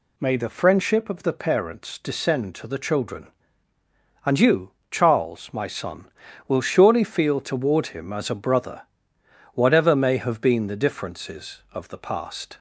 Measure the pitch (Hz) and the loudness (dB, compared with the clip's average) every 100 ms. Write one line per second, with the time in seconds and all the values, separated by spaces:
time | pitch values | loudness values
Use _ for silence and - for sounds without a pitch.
0 | _ _ 135 131 117 - 180 196 - 220 | _ _ -2 -2 -4 2 4 4 2 -2
1 | 220 180 175 165 165 127 85 85 - - | -2 -4 -4 -4 -2 -2 -2 -10 -16 -12
2 | - - - 147 98 - 113 135 - 151 | -10 -4 0 0 -4 -10 -10 -8 -2 -2
3 | 110 82 - _ _ _ _ _ _ _ | -2 -10 -16 _ _ _ _ _ _ _
4 | _ _ - 139 240 113 92 _ _ - | _ _ -2 4 4 2 -4 _ _ 2
5 | 170 131 82 85 - 110 98 - 92 80 | 4 4 0 -12 -12 -8 -8 -8 -10 -12
6 | - _ - - - 131 - - 202 233 | -18 _ -20 -20 -2 -2 2 8 8 6
7 | 220 - 151 139 - 131 135 156 - 82 | 0 0 0 -2 -4 -2 0 0 -2 -10
8 | 87 104 - 107 123 127 - - - _ | -10 -8 -6 -4 0 0 0 -16 -20 _
9 | _ _ _ _ - - 123 160 160 143 | _ _ _ _ -14 0 4 6 4 4
10 | 131 127 127 110 131 117 101 104 139 - | 2 0 -2 0 0 2 -2 -2 -2 -2
11 | 92 87 - 82 - - _ 90 90 90 | -12 -12 -14 -14 -16 -20 _ -12 -12 -16
12 | - 95 82 - - - | -8 -8 -8 -14 -16 -18